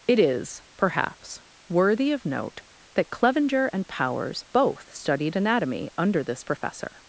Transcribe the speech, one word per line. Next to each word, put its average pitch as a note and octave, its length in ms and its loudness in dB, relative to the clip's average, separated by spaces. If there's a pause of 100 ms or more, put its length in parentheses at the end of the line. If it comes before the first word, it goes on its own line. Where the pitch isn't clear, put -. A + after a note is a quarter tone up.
It A#3 120 6
is, C3+ 440 0 (140)
perhaps, - 640 -4 (280)
worthy G#3 420 2
of C#4 140 -4
note, B2 360 -4 (340)
that F3 160 0
Clevenger C4 560 2
and F#3+ 200 -4
Powers B2+ 640 -4
both - 420 2
studied D3+ 420 -2
anatomy G3 640 0
under F3 260 2
this A#2+ 200 -6
professor. - 560 -6 (120)